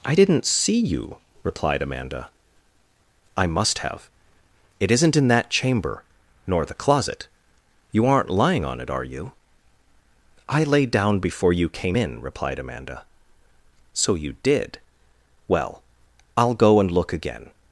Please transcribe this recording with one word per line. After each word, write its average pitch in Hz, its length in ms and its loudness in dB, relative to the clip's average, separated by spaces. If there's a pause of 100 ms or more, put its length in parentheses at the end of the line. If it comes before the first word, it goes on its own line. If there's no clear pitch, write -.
"I 135 120 -2
didn't 190 320 4
see - 340 0
you," 69 380 -4 (260)
replied 71 380 -2
Amanda. 65 480 -8 (1040)
"I 95 100 2
must 87 340 -2
have. - 300 -10 (720)
It 98 100 0
isn't 147 260 4
in 139 120 4
that 120 220 2
chamber, 101 540 -2 (420)
nor 87 180 0
the - 100 -8
closet. - 540 0 (640)
You 110 140 2
aren't 135 240 2
lying 110 340 0
on 69 160 -6
it, - 100 -10
are 131 140 -4
you?" 92 300 -12 (1120)
"I 151 160 0
lay 143 220 2
down 104 340 2
before 90 320 0
you 87 160 2
came 92 300 -4
in," 69 260 -4
replied 67 380 -8
Amanda. 64 440 -14 (880)
"So - 220 0
you 73 200 -4 (100)
did. - 360 0 (680)
Well, - 360 -2 (520)
I'll 120 180 4
go 107 260 6
and 95 120 2
look 87 200 0
again." 60 380 -8 (220)